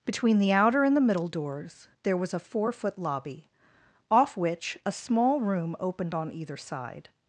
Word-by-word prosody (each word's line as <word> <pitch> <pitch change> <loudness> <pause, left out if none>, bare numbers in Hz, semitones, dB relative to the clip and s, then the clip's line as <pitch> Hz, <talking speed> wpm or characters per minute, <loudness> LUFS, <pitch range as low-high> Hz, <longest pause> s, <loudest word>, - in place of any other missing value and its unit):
Between 225 -2 +2
the 200 -1 +4
outer 225 +8 +5
and 275 +1 +5
the - - +5
middle 195 -9 +2
doors 150 -2 -8 0.2
there 190 -2 +1
was 185 0 -4
a 180 - -2
four 220 +6 -2
foot 205 -5 -6
lobby, 145 -2 -6 0.6
off 235 0 +5
which 170 -1 -3
a 200 - 0
small 250 +6 +1
room 175 -6 -2
opened 185 -2 -4
on 160 0 -4
either 160 -3 -10
side. - - -11
185 Hz, 180 wpm, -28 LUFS, 165-225 Hz, 0.6 s, outer